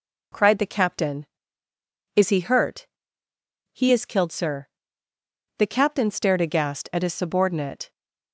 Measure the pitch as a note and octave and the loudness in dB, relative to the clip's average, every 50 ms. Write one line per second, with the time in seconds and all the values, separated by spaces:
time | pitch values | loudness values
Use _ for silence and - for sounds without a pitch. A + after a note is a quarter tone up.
0 | _ _ _ _ _ _ - - G#3 G#3 A3 G3+ G3+ - - - F#3+ F3+ _ - | _ _ _ _ _ _ -4 2 4 4 4 2 -2 -4 0 0 0 0 _ -4
1 | E3 D3 C#3+ C#3+ D3+ _ _ _ _ _ _ _ _ _ _ _ _ _ _ _ | -4 -4 -4 -8 -12 _ _ _ _ _ _ _ _ _ _ _ _ _ _ _
2 | _ _ _ G#3 G3 - G#3 F#3 E3+ G3+ B3+ B3 D#3+ - - - - _ _ _ | _ _ _ 2 4 4 2 0 2 2 2 2 2 0 -4 -14 -20 _ _ _
3 | _ _ _ _ _ _ _ _ _ _ _ _ _ _ _ - B3+ B3+ B3+ A#3 | _ _ _ _ _ _ _ _ _ _ _ _ _ _ _ -2 2 4 4 2
4 | - - - G3+ F3+ E3 - - F3+ D#3 C#3+ C#3 C3+ _ _ _ _ _ _ _ | 2 -2 0 0 0 0 -4 -6 -4 -4 -4 -6 -10 _ _ _ _ _ _ _
5 | _ _ _ _ _ _ _ _ _ _ _ - G#3 - - B3 C#4 D4 _ C#4+ | _ _ _ _ _ _ _ _ _ _ _ -2 -2 -2 2 0 0 0 _ 0
6 | A3+ G#3+ - - - G3 F#3+ F3 F3 D#3 F3 D#3+ D3 C#3+ C#3+ - - - - F3 | -2 -2 -2 -2 0 0 2 2 0 0 0 -2 -2 -2 -6 -10 -12 -6 -4 -4
7 | F3+ F3+ - - F#3+ E3 F3+ F#3 F#3+ F#3 F3 D#3 C#3+ C#3 - _ - - _ _ | -4 -4 -4 -6 -6 -2 0 0 0 0 0 -4 -4 -6 -8 _ -16 -18 _ _
8 | _ _ _ _ _ _ | _ _ _ _ _ _